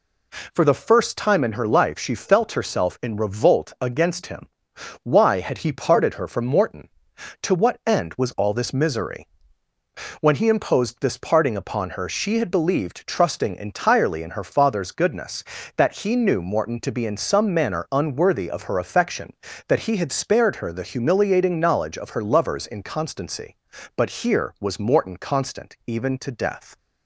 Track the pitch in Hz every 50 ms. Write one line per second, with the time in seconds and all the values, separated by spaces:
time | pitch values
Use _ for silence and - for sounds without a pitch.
0 | _ _ _ _ _ _ - - - - _ - 165 147 135 - - - 226 240
1 | 233 - - - - 220 208 170 131 113 107 117 120 107 123 170 143 85 76 -
2 | - - 120 - - - 196 226 220 - - 131 110 - - 110 90 90 - _
3 | - 120 107 104 107 101 98 107 127 170 147 95 - - - _ 127 123 120 135
4 | 165 180 170 - - - 85 - - _ _ _ _ _ _ - - - - -
5 | _ 120 135 202 220 143 104 92 87 - 139 - - 160 139 - - - 165 -
6 | 170 120 - - 92 - - 127 117 123 135 175 220 - - - - - _ _
7 | _ _ _ - - - - _ - - 190 165 202 247 240 - _ 233 220 143
8 | 87 82 - - 127 127 - - 101 104 101 117 117 - - 131 151 165 127 113
9 | 90 65 50 - - _ _ _ _ _ _ _ _ _ _ _ _ _ _ -
10 | - - - - - 151 147 123 220 226 220 214 - - 165 127 123 113 - _
11 | - 131 - - - - 165 160 160 131 110 101 - - - 107 95 90 - -
12 | 92 90 - - - 196 220 226 226 175 185 180 156 170 196 131 95 85 - -
13 | - - - - 175 165 - - 131 104 92 - 104 104 - - - 214 247 240
14 | 151 104 82 80 80 85 - 107 95 - - 143 139 143 117 104 95 - - -
15 | 170 180 127 85 62 - - - - - - - - - _ - 143 127 - -
16 | - 202 240 247 240 208 131 95 85 92 104 110 107 110 117 117 - 135 107 123
17 | 117 107 104 98 - - - 202 226 214 175 170 151 110 92 85 - _ 131 139
18 | 156 156 127 127 170 196 160 107 90 80 - 90 - - 104 92 90 - - -
19 | - - - - 85 - - _ - - - - - - 143 117 - - 226 185
20 | 175 135 - - - - 208 240 240 202 139 - 107 87 85 90 85 - - 123
21 | 117 143 185 196 208 196 185 185 180 180 175 160 165 170 147 98 80 80 85 -
22 | 104 - - 123 104 104 127 165 151 - 73 69 - - - 104 95 - - 156
23 | 160 156 - - 90 82 - - - - _ _ _ _ - - - - _ -
24 | 120 - - - - 240 220 113 71 - - _ 98 101 95 - 101 110 135 -
25 | - 92 90 - - - 143 135 135 - - - - _ - _ _ - 113 113
26 | 117 135 131 127 - 143 120 - 104 78 - - - - - _ _ _ _ _
27 | _